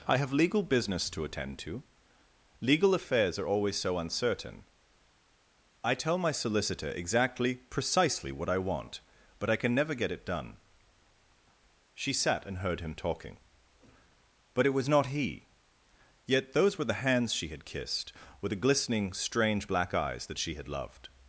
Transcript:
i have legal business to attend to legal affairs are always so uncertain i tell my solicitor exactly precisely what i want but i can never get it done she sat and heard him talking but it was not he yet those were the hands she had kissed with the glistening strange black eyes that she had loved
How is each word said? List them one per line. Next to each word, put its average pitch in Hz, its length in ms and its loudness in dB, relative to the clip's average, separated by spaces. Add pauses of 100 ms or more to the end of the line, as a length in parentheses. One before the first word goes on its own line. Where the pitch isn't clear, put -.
i 131 100 4
have 135 160 0
legal 180 300 4
business 104 480 0
to 80 120 -4
attend 69 360 -6
to 113 240 -8 (760)
legal 160 340 4
affairs 113 460 2
are 82 80 -2
always 101 300 2
so 92 200 0
uncertain 85 680 -4 (1160)
i 123 120 2
tell 160 220 0
my 175 140 2
solicitor 104 580 0
exactly 120 680 0
precisely - 760 0
what 76 180 -4
i 90 80 2
want 87 440 -4 (380)
but 104 100 -2
i 110 60 4
can 120 180 0
never 151 220 0
get 107 160 0
it 87 140 -8
done 64 320 -6 (1400)
she - 200 -4
sat - 320 0
and 95 120 -6
heard 90 220 0
him 80 160 -6
talking - 420 -4 (1160)
but 123 120 4
it 139 60 4
was 135 180 0
not 147 180 6
he 127 400 -4 (760)
yet 131 280 2
those 190 240 4
were 151 80 -2
the 110 100 0
hands 120 380 2
she - 160 -4
had 76 160 -12
kissed - 460 -6 (300)
with 101 80 -2
the 107 60 0
glistening 110 580 2
strange 110 560 0
black 90 260 0
eyes 69 340 -2
that - 100 -8
she 78 180 -4
had 71 120 -10
loved 69 420 -8 (180)